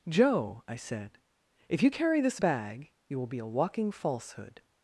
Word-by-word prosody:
"Joe," 160 - +4
I 115 - -8
said, 110 -4 -9 0.5
"if 170 +6 0
you 270 - +8
carry 320 +2 +2
this 260 -6 +1
bag 140 - -1 0.2
you 135 -2 -5
will 125 - -4
be 125 +1 -7
a 110 - -8
walking 195 - 0
falsehood." 145 -11 -7
145 Hz, 175 wpm, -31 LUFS, -, 0.5 s, you